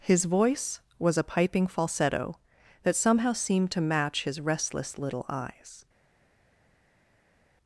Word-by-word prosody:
His 185 -3 +5
voice 215 - +1 0.2
was 170 -1 +2
a 160 - +2
piping 185 +3 +1
falsetto 165 -5 -1 0.4
that 180 -1 +2
somehow 230 +6 +4
seemed 190 -4 +1
to 180 - -1
match 150 -2 0
his 145 +1 -5
restless 155 -3 -3
little 135 -3 -6
eyes. - - -9
170 Hz, 120 wpm, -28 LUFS, 155-190 Hz, 0.4 s, His